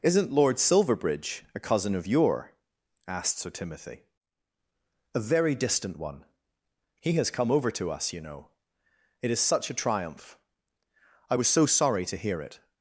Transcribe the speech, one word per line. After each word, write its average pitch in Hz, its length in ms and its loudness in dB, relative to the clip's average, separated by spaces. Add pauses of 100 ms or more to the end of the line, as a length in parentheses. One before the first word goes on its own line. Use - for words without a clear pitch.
"Isn't 175 280 4
Lord 139 260 4
Silverbridge 110 960 2
a 101 60 -8
cousin 104 340 0
of 90 140 -4
your?" 101 480 0 (520)
asked 92 300 -4
Sir 90 140 -8
Timothy. 80 520 -12 (1080)
"A 123 60 0
very 156 340 2
distant 107 460 -2
one." 73 260 -8 (800)
"He 165 120 0
has 151 160 0
come 120 220 0
over 131 200 2
to 90 180 -4
us, - 240 -6
you 85 80 -10
know. 76 280 -14 (680)
It 120 100 -2
is 117 120 0
such - 280 0
a 127 40 -8
triumph." 98 640 -4 (920)
"I 127 80 0
was 127 140 2
so 160 180 6
sorry 120 400 2
to 95 120 -6
hear 92 240 -2
it." 69 180 -12 (220)